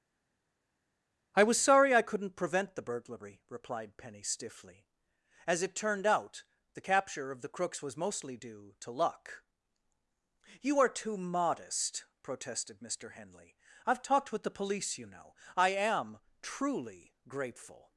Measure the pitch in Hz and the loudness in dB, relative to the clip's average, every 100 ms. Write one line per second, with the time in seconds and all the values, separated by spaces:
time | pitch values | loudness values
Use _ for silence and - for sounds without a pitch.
0 | _ _ _ _ _ _ _ _ _ _ | _ _ _ _ _ _ _ _ _ _
1 | _ _ _ - 214 226 - 269 277 240 | _ _ _ 6 6 6 8 8 10 6
2 | 214 208 196 - 175 180 202 - 117 120 | 4 -4 -6 -4 0 0 0 -8 -6 -6
3 | 113 113 104 101 _ 120 - 117 110 - | -6 -14 -14 -18 _ -14 -8 -8 -8 -14
4 | 123 104 98 - 113 - 95 90 _ _ | -16 -10 -8 -6 -8 -12 -20 -20 _ _
5 | _ _ _ _ - 170 190 - 214 202 | _ _ _ _ -2 0 0 -2 -2 2
6 | 202 180 101 - - _ _ - - 196 | 4 4 2 -16 -20 _ _ -14 2 2
7 | 196 - 135 131 143 - 175 - 147 120 | 2 -8 -8 -8 -10 -4 -4 -4 -8 -4
8 | 190 202 143 120 120 107 101 _ - 123 | -4 -4 -10 -12 -14 -16 -20 _ -12 0
9 | 165 - - - _ _ _ _ _ _ | 0 0 -18 -18 _ _ _ _ _ _
10 | _ _ _ _ _ - 262 285 247 - | _ _ _ _ _ -6 0 4 4 2
11 | 220 208 180 175 170 131 90 - - - | -6 -6 -2 2 2 0 -4 -6 -4 -8
12 | - _ - 127 - 113 - 107 113 - | -16 _ -10 -8 -6 -8 -10 -14 -12 -10
13 | 113 110 101 90 85 _ _ - - 247 | -10 -16 -20 -20 -20 _ _ -8 -2 -2
14 | - 277 269 214 196 - 196 202 - - | 2 2 2 -6 -6 -6 -4 -4 -4 -8
15 | 110 90 76 _ - - 185 196 214 190 | -12 -18 -20 _ -4 4 4 4 2 0
16 | 110 107 _ _ - - 277 226 117 90 | -2 -10 _ _ -12 -4 -2 -2 -6 -14
17 | - _ 123 135 127 117 - 120 135 | -20 _ -12 -6 -6 -8 -20 -20 -20